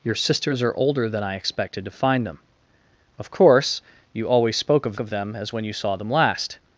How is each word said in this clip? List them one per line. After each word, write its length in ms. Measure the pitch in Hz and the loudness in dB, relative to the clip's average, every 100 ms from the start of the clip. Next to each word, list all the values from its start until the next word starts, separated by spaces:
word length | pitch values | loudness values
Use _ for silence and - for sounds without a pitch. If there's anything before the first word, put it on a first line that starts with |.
"Your 120 | 117 | -4
sisters 460 | 107 - 151 - 131 | -2 0 0 0 -2
are 120 | 120 | -2
older 320 | - 135 143 113 | 0 0 0 -2
than 140 | 107 | -2
I 120 | 98 | -4
expected 500 | 95 - - 98 - | -6 -8 -6 -8 -8
to 60 | 98 | -12
find 340 | - 131 131 | -2 0 0
them. 140 | 107 76 _ _ _ _ _ _ _ - | -2 -10 _ _ _ _ _ _ _ -16
Of 120 | - | -14
course, 500 | - 180 127 - - - _ _ | 6 8 8 4 -8 -10 _ _
you 140 | 113 113 | -8 2
always 300 | 123 117 107 | 2 2 -2
spoke 280 | - 147 | 2 2
of 120 | 123 101 | 2 -6
of 120 | 107 | -6
them 260 | 104 101 107 | -6 -6 -8
as 160 | 107 | -6
when 120 | 113 | -6
you 80 | 107 | -6
saw 240 | 101 104 95 | -4 -4 -4
them 140 | 104 | -2
last. 480 | 143 135 90 - - _ | 2 2 0 -8 -14 _